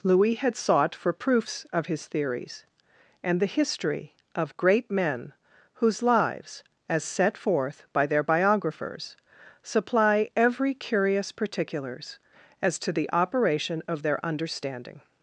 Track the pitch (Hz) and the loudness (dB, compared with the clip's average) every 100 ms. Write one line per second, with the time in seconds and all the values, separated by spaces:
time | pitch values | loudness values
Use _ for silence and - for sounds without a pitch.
0 | 190 185 214 226 262 - - 160 156 - | 4 4 4 2 -2 -2 2 2 2 0
1 | 175 - - 247 - - - 180 160 156 | -4 -2 0 0 0 -14 -4 -4 -2 -6
2 | - 156 143 123 - - _ _ _ _ | -4 -4 -2 -4 -8 -18 _ _ _ _
3 | _ _ 180 175 196 - 302 - 160 147 | _ _ 0 0 2 0 -2 -2 -4 -4
4 | 151 _ _ - 156 - 180 214 - 196 | -8 _ _ -4 -4 2 4 4 2 -2
5 | 170 123 143 _ _ _ _ _ 226 208 | 0 -2 -8 _ _ _ _ _ 0 2
6 | 240 226 147 - - - _ _ - 160 | 2 2 2 -4 -14 -20 _ _ -4 -4
7 | - - 190 - 226 165 131 - - 139 | -2 0 0 2 0 0 0 -6 -4 0
8 | 143 151 147 165 196 214 165 - - - | 2 2 2 2 4 2 0 -6 -10 -10
9 | - - _ - - _ - 226 - 233 | -14 -16 _ -20 -20 _ -2 -2 2 2
10 | 214 208 214 - 240 240 269 269 - 214 | 4 2 0 2 2 2 -4 -4 -2 0
11 | 196 196 190 - 208 - 160 151 135 127 | 2 0 -2 -6 -4 -4 -4 -4 -8 -10
12 | - - _ - - _ 190 - - 165 | -14 -20 _ -20 -20 _ -2 -2 -2 -2
13 | 151 170 185 254 208 151 - 160 - 165 | 0 2 2 2 2 2 -2 -6 -4 -4
14 | 156 143 165 151 160 - 139 127 123 143 | 0 0 -2 -4 -4 -4 -6 -8 -12 -18
15 | _ _ | _ _